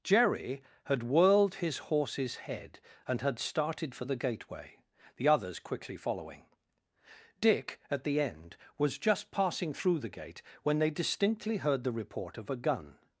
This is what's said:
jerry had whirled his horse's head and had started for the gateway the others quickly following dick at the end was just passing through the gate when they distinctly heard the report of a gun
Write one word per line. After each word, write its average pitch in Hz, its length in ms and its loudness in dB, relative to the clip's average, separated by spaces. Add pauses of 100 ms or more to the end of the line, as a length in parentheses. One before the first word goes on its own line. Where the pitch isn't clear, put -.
jerry 139 600 2 (220)
had 131 180 2
whirled 185 520 6
his 165 220 -4
horse's 143 600 -2
head - 420 -10 (280)
and 123 140 -2
had 131 180 -2
started 156 540 -4
for - 120 -6
the 135 100 -2
gateway 104 640 -6 (360)
the 127 100 2
others 107 320 2
quickly 117 380 -8
following 87 500 -6 (920)
dick 185 400 2 (100)
at 139 140 -2
the 147 160 2
end 85 360 -4 (220)
was 143 200 2
just - 340 0
passing 175 420 0
through 175 260 2
the 113 100 -6
gate 82 320 -12 (220)
when 151 160 2
they 156 100 4
distinctly 180 680 -2
heard 135 260 0
the 123 80 0
report 107 460 -6
of 104 120 -8
a 139 60 -2
gun 120 440 -4 (200)